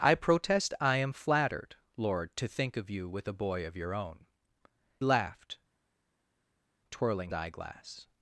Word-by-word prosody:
"I - - +9
protest 185 +4 +3
I 135 -2 +5
am 135 0 +1
flattered. 150 -3 +1 0.2
Lord, 90 -7 -2
to 125 - -1
think 125 +3 -2
of 110 -4 -5
you 95 -3 -5
with 100 +3 -8
a 105 - -3
boy 95 -3 -3
of 80 - -12
your 90 +1 -5
own!" 100 -6 -7 0.8
Laughed, - - +2 1.3
twirling 95 -7 -1
eyeglass. 80 0 -8
105 Hz, 140 wpm, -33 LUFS, 90-135 Hz, 1.3 s, I